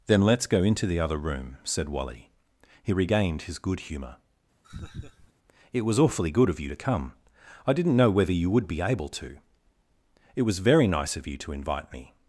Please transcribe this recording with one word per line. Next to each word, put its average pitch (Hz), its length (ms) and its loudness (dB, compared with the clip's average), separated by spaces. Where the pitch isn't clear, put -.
"Then 104 140 6
let's 110 260 4
go 92 160 2
into 104 240 0
the 85 120 0
other 80 180 -2
room," 67 460 -6
said - 260 -6
Wally. 65 420 -10
He 104 100 -2
regained 92 500 0
his 85 160 -12
good 92 220 -4
humour. 65 360 -12
"It 123 100 0
was 110 160 2
awfully 95 320 2
good 113 200 4
of 76 100 -6
you 69 80 -6
to 71 80 -8
come. 80 380 -4
I 135 80 2
didn't 170 220 2
know 123 140 6
whether 95 220 4
you 90 180 2
would 107 180 2
be 85 140 -6
able 95 280 -4
to." - 280 -14
"It 135 60 -2
was 107 160 0
very 120 300 6
nice 73 280 -2
of 76 120 -10
you 69 100 -8
to - 140 -12
invite 71 400 -6
me." 62 220 -16